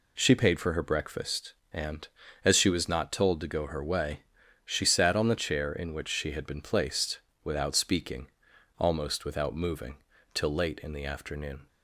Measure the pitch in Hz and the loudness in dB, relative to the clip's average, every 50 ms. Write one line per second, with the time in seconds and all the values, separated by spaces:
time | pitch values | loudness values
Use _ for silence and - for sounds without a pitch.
0 | _ _ _ - - - 131 - 117 92 87 - - 87 82 85 71 - 80 76 | _ _ _ 0 6 6 6 8 8 4 4 4 0 0 0 0 0 0 0 0
1 | - - - - - - - - - - - _ _ _ - 82 78 76 76 76 | 0 -4 -8 -8 -6 -4 -6 -6 -8 -12 -20 _ _ _ -8 -6 -6 -6 -6 -8
2 | - - _ _ - - - - - 98 98 - - 101 87 87 82 - 85 82 | -12 -18 _ _ -20 -20 -20 2 4 4 6 6 6 4 4 2 0 0 0 -2
3 | 76 - - - 101 95 87 78 85 78 76 78 76 80 80 73 71 76 92 90 | -2 -4 0 2 2 2 2 0 -4 -4 -4 -4 -4 -4 -6 -6 -4 -2 -2 0
4 | 76 73 76 - _ _ _ _ _ - _ _ _ - - - 101 - - - | 0 -2 -6 -10 _ _ _ _ _ -20 _ _ _ -6 -4 2 4 4 6 6
5 | 90 87 90 107 110 113 117 - - - 78 73 73 73 76 - 85 82 78 78 | 6 4 4 4 2 2 2 0 0 -2 0 0 0 -2 -4 -6 -6 -6 -6 -6
6 | 71 - - - - 78 71 76 69 - 71 73 - - - 104 73 67 - - | -6 -4 -6 -4 -4 -4 -6 -6 -6 -6 -8 -8 -4 0 0 0 0 0 -2 -4
7 | - - - - _ _ _ _ _ 85 78 73 71 76 - - - - 98 82 | -2 -4 -4 -10 _ _ _ _ _ -4 -2 -2 -2 0 0 0 2 2 0 0
8 | - - 65 64 69 - _ _ _ _ - - _ _ _ - - 87 82 80 | 0 -4 -10 -10 -10 -14 _ _ _ _ -20 -20 _ _ _ 2 2 2 2 2
9 | 73 76 - - - 73 - 78 73 69 60 80 87 87 80 71 - 64 76 - | -2 -4 -4 -4 -4 -6 -2 -2 -2 -2 -2 -2 -2 -2 -4 -4 -8 -12 -12 -14
10 | _ _ _ _ _ _ _ - - 76 73 82 87 82 - - - 78 76 71 | _ _ _ _ _ _ _ -2 0 0 2 0 0 -2 -2 -6 -8 -8 -8 -6
11 | 71 71 69 - - - 73 73 73 71 67 69 69 _ _ _ | -6 -6 -6 -8 -8 -8 -8 -6 -6 -8 -10 -12 -16 _ _ _